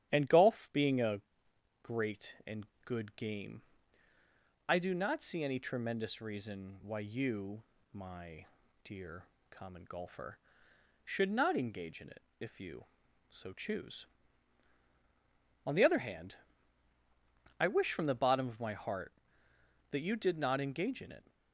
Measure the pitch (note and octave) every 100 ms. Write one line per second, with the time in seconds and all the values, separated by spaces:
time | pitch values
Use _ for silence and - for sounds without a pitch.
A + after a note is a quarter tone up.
0 | _ D3 C#3 D#3+ G3+ - - D3 C#3+ C3
1 | A2+ G#2 _ _ _ _ _ _ - A#2
2 | G#2+ G2+ - - - G#2+ G2+ _ - A#2+
3 | G#2+ - A2 G#2+ G2+ A#2 - _ _ _
4 | _ _ _ _ _ _ - F3 F3+ F3
5 | G3+ D#4 - F3 C#3+ C3 - B2+ A#2 A#2
6 | A2 - A2 G#2 G#2 G2 F#2+ G2 G2+ G#2+
7 | G#2 A#2 C3+ G#2+ G2 G#2+ - _ _ G#2
8 | F#2 F2+ E2+ D#2+ F#2+ _ _ _ - G2
9 | F2 E2+ - _ _ - F#2+ F2+ E2+ F2
10 | F2+ - - - _ _ - - _ _
11 | - - G3 G#3+ D#4+ E4+ B2 G2 E2 -
12 | - - _ _ A2+ - F#2 B1+ - _
13 | _ _ _ - F#2+ F#2+ - G#3+ - -
14 | - _ _ _ _ _ _ _ _ _
15 | _ _ _ _ _ _ C3+ D3+ D4 E4+
16 | B2 E2 F2+ - - _ _ _ _ _
17 | _ _ _ _ - _ F3 E4 F#4+ -
18 | D#3 B2 B2+ C3 B2+ A2 A2+ G2 - F#2+
19 | D#2+ _ _ _ _ _ _ _ _ C#3+
20 | E3+ A3+ F#3 D#3+ C3+ C3+ C#3 C3+ G#3+ B3+
21 | F2+ D2 - _ _